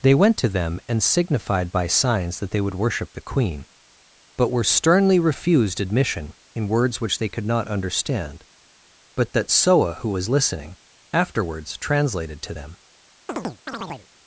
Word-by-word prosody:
They 135 0 +6
went 210 +8 +5
to 120 - +1
them 90 -3 -3
and 115 -2 -1
signified 110 - +1
by 90 -2 -1
signs 95 -3 +1
that 100 -1 -7
they 105 - -1
would 100 -1 -3
worship 110 +5 -3
the - - -12
Queen, 90 - -3 0.7
but 125 -1 +2
were 120 -2 0
sternly 185 - +5
refused 155 - +1
admission 100 - -1 0.2
in 110 -3 -4
words 120 +3 0
which 115 - -1
they 110 - -2
could 110 +1 -7
not 115 0 -1
understand, 95 -5 -3 0.7
but - - -1
that - - 0
Soa, 85 - +5
who 110 - -6
was 95 +1 -3
listening, 95 - 0 0.4
afterwards 80 -1 -2
translated 95 - -2
to - - -8
them. 75 +4 -13
105 Hz, 150 wpm, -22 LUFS, 90-130 Hz, 0.7 s, They